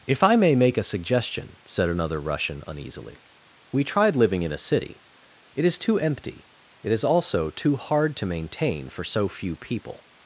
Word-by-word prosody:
"If 135 Hz, +4 st, +1 dB
I 225 Hz, +5 st, +8 dB
may 180 Hz, -10 st, +6 dB
make 125 Hz, -1 st, +4 dB
a 110 Hz, -, +2 dB
suggestion," 105 Hz, +4 st, -2 dB
said 85 Hz, -, -1 dB
another 80 Hz, -2 st, -2 dB
Russian 75 Hz, -1 st, -4 dB
uneasily. 75 Hz, -2 st, -12 dB, 0.5 s
"We 135 Hz, +2 st, +2 dB
tried 205 Hz, +5 st, +3 dB
living 110 Hz, -7 st, +3 dB
in 85 Hz, -2 st, -3 dB
a 75 Hz, -, -5 dB
city. -, -, -2 dB, 0.5 s
It 145 Hz, +5 st, 0 dB
is 175 Hz, -1 st, +4 dB
too 205 Hz, +3 st, +1 dB
empty. 155 Hz, -4 st, -4 dB, 0.3 s
It 105 Hz, -, -3 dB
is 110 Hz, -1 st, +1 dB
also 155 Hz, -, +2 dB
too 145 Hz, -, 0 dB
hard 150 Hz, +2 st, 0 dB
to -, -, -4 dB
maintain 80 Hz, -5 st, -4 dB
for -, -, -9 dB
so 105 Hz, -2 st, 0 dB
few 90 Hz, -3 st, -7 dB
people. -, -, -9 dB
115 Hz, 180 wpm, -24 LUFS, -, 0.5 s, I